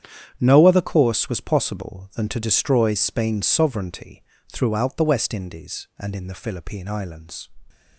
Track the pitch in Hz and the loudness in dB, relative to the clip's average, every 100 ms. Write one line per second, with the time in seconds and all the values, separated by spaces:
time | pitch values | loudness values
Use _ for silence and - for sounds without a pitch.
0 | - - - - 123 139 175 180 - 160 | -20 -20 -20 0 6 8 8 6 2 2
1 | 120 110 - 120 - 147 - 98 - 87 | 2 2 -2 -4 0 0 0 -4 -10 -12
2 | 95 - 107 120 110 - - 127 113 107 | -12 -6 -4 -4 0 0 2 2 2 2
3 | - - 113 107 - - 160 113 92 - | 0 0 -2 0 2 2 2 0 -8 -10
4 | - - _ _ _ - 120 107 131 - | -16 -20 _ _ _ -2 -2 0 -2 0
5 | 156 127 - 104 92 85 76 - - - | 2 2 0 -2 -6 -12 -10 -10 -12 -10
6 | 101 98 92 92 117 92 - 101 92 104 | -8 -6 -8 -8 -8 -6 -8 -8 -6 -6
7 | 95 80 82 - - - - _ _ | -6 -12 -12 -14 -14 -18 -20 _ _